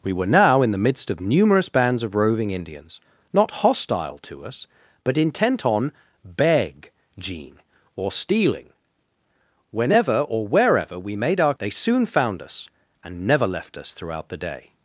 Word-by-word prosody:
We 95 - -3
were 90 0 -3
now 130 +6 +6
in 120 -4 +2
the 100 - -3
midst 125 +6 -1
of 90 -3 -5
numerous 190 - +3
bands 125 -2 +1
of 105 -3 -6
roving 110 0 +1
Indians, 80 -4 -11 0.3
not - - +3
hostile - - -1
to - - -14
us, - - -11 0.4
but 130 +4 -1
intent 215 - 0
on 115 +7 0 0.3
beg 90 -3 0 0.3
ging 90 -6 -11 0.4
or - - -5
stealing. - - 0 1.0
Whenever 125 - +2
or 110 -7 -4
wherever 90 -2 +2
we 100 +3 -8
made 165 - -1
our 150 -3 +4
they 100 - -5
soon 235 - +1
found 120 - -1
us - - -10 0.4
and 90 +1 -11
never 145 -2 +3
left 90 -2 -8
us - - -11
throughout 80 -1 -10
the - - -9
day. - - -10
110 Hz, 160 wpm, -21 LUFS, 95-145 Hz, 1.0 s, now